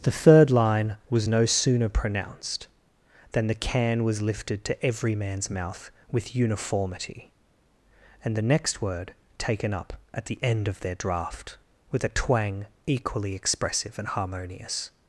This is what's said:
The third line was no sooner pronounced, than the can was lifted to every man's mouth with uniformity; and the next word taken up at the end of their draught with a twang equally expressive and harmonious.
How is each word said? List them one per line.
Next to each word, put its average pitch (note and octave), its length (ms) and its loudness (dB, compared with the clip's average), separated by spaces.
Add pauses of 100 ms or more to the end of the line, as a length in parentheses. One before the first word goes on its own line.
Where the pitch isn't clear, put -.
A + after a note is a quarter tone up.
The C3+ 100 2
third D#3 380 10
line A2 480 2 (140)
was A2+ 180 2
no A2+ 160 4
sooner A#2+ 460 2
pronounced, - 760 -4 (680)
than A2 140 0
the A2 60 0
can A#2 500 0
was G#2+ 180 0
lifted G#2+ 420 -4
to - 220 -4
every A2+ 280 0
man's G2 360 -4
mouth F#2 420 -8 (180)
with - 240 -4
uniformity; G#2 1000 -2 (920)
and A2 100 -2
the G#2+ 80 0
next C#3 380 0
word F#2 340 -6 (240)
taken G#2+ 360 -2
up - 260 -8 (140)
at A2 120 -8
the - 160 -8
end A2 280 0
of F#2 100 -6
their F2+ 160 -6
draught - 600 -6 (340)
with B2+ 140 -2
a - 40 -2
twang G#2 580 -2 (180)
equally G#2+ 500 -4
expressive - 640 -4
and G2+ 80 -8
harmonious. F#2 840 -8 (180)